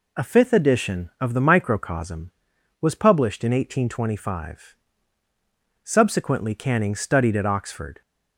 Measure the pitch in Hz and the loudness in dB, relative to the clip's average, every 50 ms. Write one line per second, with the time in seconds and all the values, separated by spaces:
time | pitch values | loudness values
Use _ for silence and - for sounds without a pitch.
0 | _ _ _ - 135 - - 233 247 247 240 208 147 139 127 117 - - 95 87 | _ _ _ -8 -8 2 4 4 4 6 2 4 4 4 2 2 0 -6 -6 -6
1 | 87 - _ _ 131 120 117 127 131 151 175 185 - - 110 98 - - 87 82 | -8 -10 _ _ -4 -2 -2 2 4 4 4 4 4 0 -4 -4 -4 -6 -8 -8
2 | 85 92 82 80 82 87 _ _ _ _ _ _ _ _ _ _ - 160 - _ | -6 -8 -10 -12 -12 -14 _ _ _ _ _ _ _ _ _ _ -4 -4 -2 _
3 | - 220 202 147 127 104 - - - 117 120 131 131 _ - 139 123 117 - - | 4 4 4 4 2 -2 -2 -4 -2 0 0 0 -2 _ -4 -4 -4 -4 -4 -4
4 | 117 110 107 - - 107 95 85 78 78 78 _ - - _ _ _ _ _ _ | -4 -4 -4 -6 -6 -8 -8 -6 -8 -12 -14 _ -20 -20 _ _ _ _ _ _
5 | _ _ _ _ _ _ _ _ _ _ _ _ _ _ _ _ _ - - 214 | _ _ _ _ _ _ _ _ _ _ _ _ _ _ _ _ _ 0 2 2
6 | 233 202 - 175 - - 139 - - 110 107 - - 135 123 113 104 101 104 - | 2 2 0 -4 -2 -2 -4 -2 -2 -6 -8 -6 -4 -2 -2 0 -2 -2 -4 -6
7 | - - 147 139 123 117 104 104 98 104 101 98 - - - - 80 69 - - | -4 0 0 2 2 2 0 0 -2 -2 -2 -4 -6 -10 -14 -14 -14 -14 -14 -20
8 | _ _ _ _ _ _ _ | _ _ _ _ _ _ _